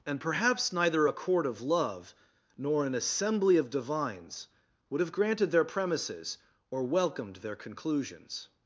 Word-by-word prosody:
And 145 -1 -3
perhaps 245 - +2
neither 170 -3 +4
a - - +4
court 180 -4 0
of 115 -3 -4
love 135 - -1 0.4
nor 145 +2 0
an 130 -2 -2
assembly 195 - +3
of 150 -6 +1
divines 135 - -4 0.4
would 140 - -1
have 175 -2 0
granted 205 -1 +1
their 165 -2 +5
premises 160 - -3 0.3
or 130 0 -2
welcomed 135 - -1
their 105 +2 -8
conclusions. 135 +7 -6
155 Hz, 145 wpm, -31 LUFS, 130-180 Hz, 0.4 s, their